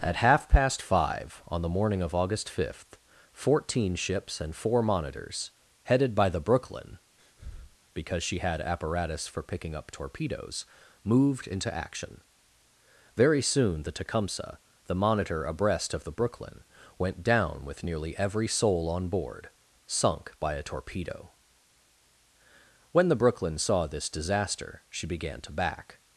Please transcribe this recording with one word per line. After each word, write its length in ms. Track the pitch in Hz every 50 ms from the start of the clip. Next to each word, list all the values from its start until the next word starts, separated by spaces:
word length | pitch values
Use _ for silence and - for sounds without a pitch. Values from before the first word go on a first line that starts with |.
| -
At 120 | 82 85
half 340 | - 120 123 143 151 - -
past 320 | - 143 135 135 - -
five 600 | - - - 87 78 - - - - - - - -
on 140 | - 87 87
the 80 | 85 85
morning 320 | 87 95 107 110 101 92
of 140 | 90 82 87
August 340 | 87 92 95 - 85 - -
fifth, 480 | - - 78 - - - - _ - - _ _ - - - _
fourteen 640 | _ - - 131 143 151 - - - 135 107 92 87
ships 480 | - - - 95 101 - - - -
and 140 | - 78 -
four 260 | - - 110 117 120
monitors, 720 | 113 110 101 87 78 69 65 - - - - - - - _ _ _ _ _ _ _
headed 320 | - 127 127 139 127 104
by 120 | 104 101
the 140 | 95 87 87
Brooklyn, 560 | 76 101 120 - - - - - - - - - _ _ _ _ _ _ _ _ - - - - - - - _ _ _ _
because 280 | - 80 - 92 87
she 160 | - - 101 87
had 220 | 92 90 82 82
apparatus 680 | - - 85 - 85 78 82 87 85 80 80 80 -
for 160 | - - -
picking 320 | - - 92 85 - 82 78
up 160 | 76 - -
torpedoes, 760 | - - - - - - 160 143 - - - - - - - _ - - - - - _ _
moved 440 | 98 113 131 139 139 135 127 -
into 260 | - 98 95 - - -
action. 480 | 82 78 - - - - - - - _ _ _ _ _ _ _ _ _ _ _ _ _ _ _ _ _ _ _
Very 260 | - 120 160 156 139
soon 400 | 120 - - 143 127 101 82 78
the 100 | 73 82
Tecumseh, 680 | - - 98 - - 113 104 90 - - - - - - _ _ _ _ _
the 100 | - 90
monitor 500 | 92 101 107 110 104 92 - 85 80 76
abreast 500 | 76 82 82 101 107 92 85 - - -
of 80 | 80 -
the 80 | 82
Brooklyn, 520 | 78 - 113 92 - - - - - - - _ - - - - - _
went 240 | 90 95 - - 87
down 420 | 117 120 117 98 78 - 69 69
with 160 | 69 71 -
nearly 340 | - 87 82 78 78 82 -
every 320 | - 98 101 98 107 113
soul 400 | 110 - - 120 107 92 85 82
on 200 | 82 85 90 92
board, 420 | 90 95 92 76 60 53 - - - _ _ _ _ _ _ _
sunk 480 | - - - - 107 80 76 - - - _
by 140 | 80 76 76
a 100 | 71 67
torpedo. 680 | - - 71 - - - 92 87 - - - 92 - _ _ _ _ _ _ _ _ _ _ _ _ _ _ _ _ _ _ _ _ _ _ _ _ - - - _ _ _ _ _
When 160 | - 165 185
the 80 | 180 156
Brooklyn 420 | 110 123 123 117 - - 82 80
saw 300 | 76 - - 107 90 82
this 220 | 73 71 76 - -
disaster, 720 | - 78 78 85 101 101 104 - - - - 50 - - _ _
she 160 | - - -
began 340 | 80 90 80 82 76 - -
to 100 | - -
back. 500 | 71 78 90 82 - - - - - _ _ _ _